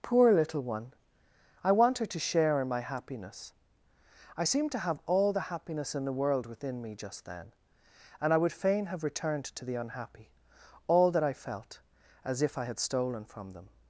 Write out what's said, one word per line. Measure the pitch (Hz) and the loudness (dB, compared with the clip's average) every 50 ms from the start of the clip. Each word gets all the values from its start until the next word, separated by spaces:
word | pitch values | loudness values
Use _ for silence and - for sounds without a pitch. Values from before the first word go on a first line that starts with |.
Poor | - - 240 247 247 233 214 | -4 2 6 6 8 8 8
little | 170 156 - - 147 | 6 4 2 -2 -6
one! | 127 123 110 107 117 127 - _ _ _ _ _ _ _ _ _ _ _ _ _ | -4 -4 -6 -6 -6 -10 -18 _ _ _ _ _ _ _ _ _ _ _ _ _
I | - 185 | 2 2
want | 202 208 233 254 254 | 6 6 6 4 4
her | - 226 | -2 -4
to | - - 160 | -4 -4 -6
share | - - - 170 160 156 151 139 | -6 0 2 4 4 4 4 2
in | 131 | 0
my | 131 123 120 | 0 -2 -4
happiness. | 120 - 139 123 - - 139 117 95 98 - - - - _ _ _ _ _ _ _ _ _ _ _ _ _ - - - - | -4 -4 -8 -8 -6 -8 -10 -10 -10 -12 -14 -16 -18 -18 _ _ _ _ _ _ _ _ _ _ _ _ _ -20 -20 -16 -6
I | - | -4
seemed | 170 - - 285 302 302 | -2 0 0 0 0 0
to | - 214 | -2 -2
have | 170 180 156 - _ | -2 -2 -4 -4 _
all | - 180 190 202 202 | 2 2 4 4 4
the | 190 196 156 - | 2 0 -4 -4
happiness | 175 160 _ - 160 151 143 - - | -8 -8 _ -6 -6 -4 -4 -4 -4
in | 143 135 | -4 -2
the | 135 | -2
world | 131 131 139 143 143 131 117 | -2 0 2 2 2 0 0
within | 120 117 _ - 135 127 123 | -6 -10 _ -6 -6 -6 -6
me | 120 110 107 | -8 -10 -10
just | 101 - 98 - - _ | -10 -10 -12 -12 -14 _
then; | - 90 87 90 117 _ _ _ _ _ _ _ _ _ - - - - - | -12 -12 -10 -12 -14 _ _ _ _ _ _ _ _ _ -20 -20 -20 -10 -4
and | 147 156 | 0 2
I | 160 160 | 4 4
would | 165 170 | 4 2
fain | - - - 190 196 208 208 | -2 0 0 0 0 0 -2
have | 175 185 165 156 | -6 -6 -4 -4
returned | 147 - - - 160 151 143 131 | -6 -4 -4 -4 -2 -2 -4 -6
to | - _ - 131 | -8 _ -10 -8
the | 123 123 | -6 -4
unhappy, | 120 120 113 113 131 117 - - 110 110 _ _ _ _ _ _ - - - - - _ | -4 -6 -6 -8 -10 -10 -12 -14 -20 -20 _ _ _ _ _ _ -20 -20 -20 -20 -12 _
all | - 170 180 180 180 | 4 6 6 6 6
that | 170 170 156 | 4 2 2
I | 143 131 | 2 -2
felt | - - 135 110 98 - _ - - _ _ _ _ _ _ _ _ _ | -4 -8 -8 -8 -8 -8 _ -20 -20 _ _ _ _ _ _ _ _ _
as | - 131 123 | -4 0 0
if | 147 143 - 139 | 0 0 0 -4
I | 123 | -6
had | 120 113 - | -6 -4 -6
stolen | - - - 127 127 127 123 110 107 | -4 -2 0 0 0 -2 -4 -6 -10
from | - - 113 98 95 | -12 -14 -14 -12 -12
them. | 90 90 90 107 _ _ _ | -12 -14 -16 -18 _ _ _